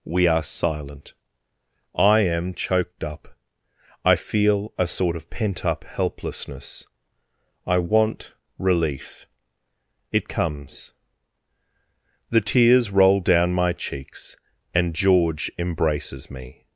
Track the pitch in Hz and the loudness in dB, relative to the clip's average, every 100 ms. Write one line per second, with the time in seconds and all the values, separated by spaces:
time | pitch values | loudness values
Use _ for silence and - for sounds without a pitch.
0 | - 90 85 80 - - 85 76 73 71 | -2 2 2 2 0 -2 -2 -2 -8 -12
1 | - _ _ _ _ _ _ _ _ - | -16 _ _ _ _ _ _ _ _ 2
2 | 98 110 95 85 90 90 - 92 90 _ | 4 4 2 -2 -4 -6 -2 -2 -2 _
3 | 78 76 - - _ _ _ _ _ _ | -10 -10 -16 -20 _ _ _ _ _ _
4 | 92 90 - 107 104 101 104 - 90 - | 0 0 0 2 2 2 -4 -4 -2 0
5 | 90 82 - - 107 90 90 80 - - | 0 -2 -8 -4 -2 -2 -2 -4 -6 -4
6 | 92 - 80 - - 67 - - - _ | -4 -2 -8 -8 -10 -10 -10 -10 -12 _
7 | _ _ _ _ _ _ - 90 85 110 | _ _ _ _ _ _ -2 0 2 2
8 | 110 - - _ _ - 95 87 80 67 | 2 -2 -16 _ _ -4 0 2 0 -4
9 | - - - _ _ _ _ _ _ _ | -12 -18 -20 _ _ _ _ _ _ _
10 | _ 107 - - 85 73 67 - - _ | _ -4 -4 -4 -4 -4 -10 -12 -12 _
11 | _ _ _ _ _ _ _ _ _ _ | _ _ _ _ _ _ _ _ _ _
12 | _ _ _ 113 - 127 120 127 110 98 | _ _ _ 0 2 4 6 4 4 4
13 | 95 98 90 85 87 90 90 87 - 69 | 6 4 2 2 2 2 0 -2 -8 -8
14 | 67 - - - _ _ _ 90 87 80 | -10 -10 -12 -12 _ _ _ -2 -2 0
15 | 98 92 82 76 - - 87 82 80 76 | 4 4 2 -2 -8 -6 -6 0 0 0
16 | - 65 - 67 64 - _ | -6 -8 -10 -12 -12 -18 _